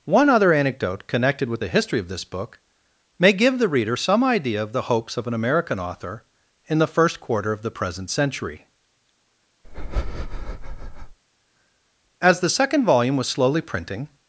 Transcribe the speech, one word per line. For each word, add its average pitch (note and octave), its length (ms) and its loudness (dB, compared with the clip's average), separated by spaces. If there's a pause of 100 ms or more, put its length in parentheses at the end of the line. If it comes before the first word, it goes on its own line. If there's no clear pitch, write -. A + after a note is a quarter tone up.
One B3 240 4
other G3+ 220 6
anecdote C3 560 0
connected C3 400 0
with A#2 140 -4
the G2+ 100 -6
history F3+ 300 0
of F2 100 -4
this F#2 160 -10
book - 360 -10 (580)
may F#3+ 140 6
give A#3+ 260 2
the A3+ 100 0
reader A#2+ 280 0
some G#3 280 2
idea C3+ 400 0
of G#2+ 100 -6
the B2+ 200 -2
hopes A2+ 240 -2
of A#2+ 100 -6
an A#2+ 60 -4
American A#2 460 -2
author, F2+ 440 -10 (460)
in D#3 100 0
the D#3 80 4
first - 340 0
quarter G#2+ 320 -2
of G#2 100 -6
the A2+ 80 -4
present F#2 400 -6
century. B2 560 -4 (3500)
As F3+ 200 6
the F3 80 0
second C4+ 360 2
volume C3 300 4
was D#3+ 140 0
slowly C#3+ 320 2
printing G2+ 480 -8 (200)